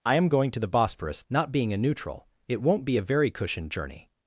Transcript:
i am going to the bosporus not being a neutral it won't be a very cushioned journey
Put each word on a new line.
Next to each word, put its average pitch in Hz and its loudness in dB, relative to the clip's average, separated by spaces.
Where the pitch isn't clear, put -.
i 123 2
am 175 4
going 139 4
to - -4
the 110 0
bosporus 92 0
not 147 -2
being 123 0
a 98 -2
neutral 113 -2
it 113 -2
won't 151 2
be 127 0
a 104 2
very 135 2
cushioned 85 -4
journey - -8